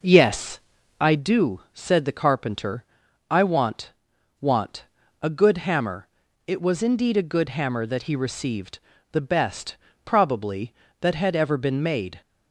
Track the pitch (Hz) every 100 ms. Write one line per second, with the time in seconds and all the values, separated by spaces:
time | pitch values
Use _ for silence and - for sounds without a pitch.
0 | 185 180 123 - - - _ _ _ _
1 | 156 156 139 233 143 92 _ - - 175
2 | 139 - 151 131 113 101 107 113 _ _
3 | _ _ _ 165 196 160 117 - - _
4 | _ _ _ _ 139 120 101 - - _
5 | _ _ 156 147 208 175 175 160 110 92
6 | - _ _ _ - 185 175 180 226 240
7 | 247 208 165 170 156 131 135 120 113 127
8 | - 139 131 - 135 110 92 - _ _
9 | _ 156 135 170 113 - - - _ _
10 | - 220 175 117 104 98 117 _ _ _
11 | 175 160 196 165 147 143 135 135 160 139
12 | 92 - _ _ _